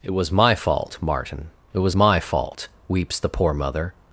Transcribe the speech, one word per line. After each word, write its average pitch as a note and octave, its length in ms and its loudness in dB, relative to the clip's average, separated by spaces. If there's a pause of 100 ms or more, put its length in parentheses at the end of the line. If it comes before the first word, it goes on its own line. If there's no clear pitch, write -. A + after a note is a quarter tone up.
"It - 80 -6
was F#2 200 0
my G#2+ 240 6
fault, - 440 -2
Martin! D#2+ 520 -4 (240)
It G2 40 0
was F#2 160 0
my G2 280 6
fault!" - 480 -6 (180)
weeps - 320 -2
the - 100 -2
poor E2+ 240 0
mother. D2 420 -4 (180)